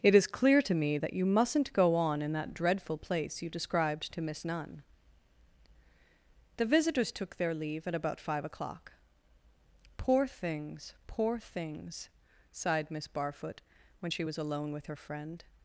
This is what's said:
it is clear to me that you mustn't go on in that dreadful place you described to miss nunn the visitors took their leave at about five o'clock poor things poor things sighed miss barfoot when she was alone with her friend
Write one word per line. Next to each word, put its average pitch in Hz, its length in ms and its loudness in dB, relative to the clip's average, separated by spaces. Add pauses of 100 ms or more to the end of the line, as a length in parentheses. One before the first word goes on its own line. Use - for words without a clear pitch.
it 202 140 8
is 196 100 10
clear 277 380 6
to 196 100 0
me 147 240 2
that - 160 -4
you 185 140 2
mustn't 233 460 2
go 175 200 6
on 156 300 2
in 147 100 -2
that 156 220 -4
dreadful 175 420 0
place 156 460 -4
you 170 80 -6
described 160 640 -2
to 170 80 -6
miss 156 260 -6
nunn 165 360 -6 (1700)
the 233 80 0
visitors 285 480 2
took - 240 -8
their 165 180 -2
leave 156 320 -6
at 170 80 -2
about 160 240 -2
five 147 280 -4
o'clock - 480 -10 (1040)
poor 262 280 4
things 156 680 -8 (120)
poor 226 320 -2
things 165 720 -10 (420)
sighed 156 400 -2
miss 156 180 -6
barfoot 147 540 -6 (380)
when 175 100 -6
she 165 160 -4
was 160 160 -4
alone 147 360 -4
with 147 140 -10
her 151 80 -8
friend 151 500 -10 (180)